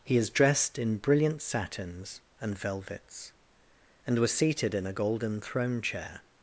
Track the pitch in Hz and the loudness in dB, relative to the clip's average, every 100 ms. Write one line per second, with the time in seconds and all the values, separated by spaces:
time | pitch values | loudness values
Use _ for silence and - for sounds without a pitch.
0 | - 123 107 - 139 143 - - 117 107 | 4 4 4 6 6 6 0 -2 -2 0
1 | 139 147 156 156 - 117 90 - 90 87 | 4 4 4 0 -4 -4 -4 -6 -10 -10
2 | 95 - _ _ 110 98 104 98 95 92 | -12 -14 _ _ -6 -4 -4 -6 -8 -12
3 | - - - _ _ _ _ _ _ _ | -12 -18 -18 _ _ _ _ _ _ _
4 | - 120 117 - 160 147 110 98 95 95 | -2 2 2 4 2 2 0 0 -4 -2
5 | 104 113 110 107 - 127 123 123 - 92 | 0 0 -2 -4 -4 -2 -2 -2 -4 -6
6 | 78 85 _ _ | -10 -14 _ _